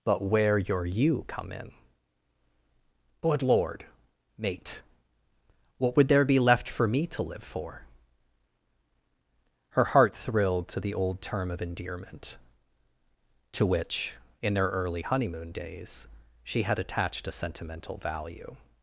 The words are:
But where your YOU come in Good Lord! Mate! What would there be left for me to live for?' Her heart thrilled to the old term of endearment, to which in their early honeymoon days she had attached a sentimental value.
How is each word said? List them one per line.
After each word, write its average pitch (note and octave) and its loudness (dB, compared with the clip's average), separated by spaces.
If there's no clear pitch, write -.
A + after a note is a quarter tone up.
But G2+ 2
where G#2+ 4
your F#2+ -2
YOU A#2 0
come - -10
in - -12
Good D3 2
Lord! F#2+ 2
Mate! - -4
What B2+ 0
would C#3 8
there C#3+ 6
be C3+ 6
left B2 6
for - 0
me C3 2
to - -6
live E2 -6
for?' - -10
Her B2 4
heart B2 6
thrilled F#2+ 0
to - -4
the G2 -4
old F#2+ -2
term F#2 -4
of F2 -6
endearment, F2+ -8
to - 2
which - -2
in G2+ 0
their F#2+ 2
early F2+ -2
honeymoon E2+ -4
days E2+ -10
she A#2 -2
had A2 -2
attached - -4
a - -4
sentimental E2 -6
value. D#2+ -8